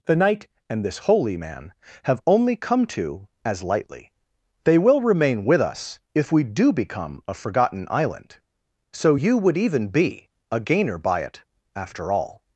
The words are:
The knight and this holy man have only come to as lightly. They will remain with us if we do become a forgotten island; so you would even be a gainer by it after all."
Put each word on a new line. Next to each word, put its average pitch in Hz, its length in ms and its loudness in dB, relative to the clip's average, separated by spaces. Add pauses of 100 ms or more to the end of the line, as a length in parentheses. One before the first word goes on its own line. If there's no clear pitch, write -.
The 165 100 2
knight 202 320 2 (220)
and 110 140 -2
this - 140 -4
holy 135 400 0
man 78 360 -12 (300)
have - 220 0
only 233 300 4
come 240 320 0
to 92 400 -6 (160)
as 95 200 -4
lightly. 87 480 -4 (520)
They 165 140 6
will 247 240 4
remain 147 440 2
with 147 160 4
us - 380 -6 (160)
if 151 160 0
we 156 120 4
do 156 280 2
become 90 560 -6
a 98 60 -8
forgotten 98 560 -2
island; 120 480 -6 (560)
so 151 220 2
you 175 240 2
would 185 200 0
even 156 320 0
be 143 400 -2 (220)
a 117 80 -2
gainer 139 380 -2
by 87 240 -2
it - 200 -12 (340)
after 92 360 -8
all." - 320 -6 (120)